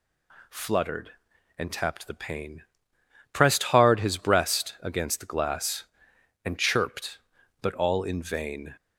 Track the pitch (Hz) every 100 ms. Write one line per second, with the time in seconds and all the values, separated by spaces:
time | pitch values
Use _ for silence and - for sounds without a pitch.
0 | _ _ _ - - - - 101 80 80
1 | 80 - _ _ _ - 85 - 82 -
2 | - 78 - 78 76 78 - _ _ _
3 | _ _ _ - 143 - - 123 120 107
4 | 104 92 - 95 82 - - - 98 85
5 | 78 - - 78 73 73 - - - _
6 | _ _ _ _ 90 90 - 123 92 -
7 | - - _ _ _ _ 95 - 87 95
8 | 92 90 85 80 76 71 71 - _